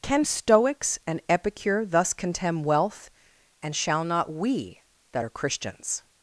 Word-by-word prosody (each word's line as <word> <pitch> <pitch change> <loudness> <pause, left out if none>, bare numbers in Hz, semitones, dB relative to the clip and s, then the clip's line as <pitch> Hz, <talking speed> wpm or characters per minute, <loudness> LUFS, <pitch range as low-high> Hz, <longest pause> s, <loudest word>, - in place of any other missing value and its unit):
Can 285 +2 +2
stoics 250 +3 +4
and 160 0 -4
epicure 205 +4 +1
thus 170 -2 +3
contemn 175 -3 -3
wealth, 150 +7 +1 0.5
and 150 0 -6
shall 155 0 +1
not 170 -1 -1
we 215 +12 -3 0.3
that - - -3
are - - -6
Christians? - - -4
175 Hz, 135 wpm, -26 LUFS, 160-215 Hz, 0.5 s, stoics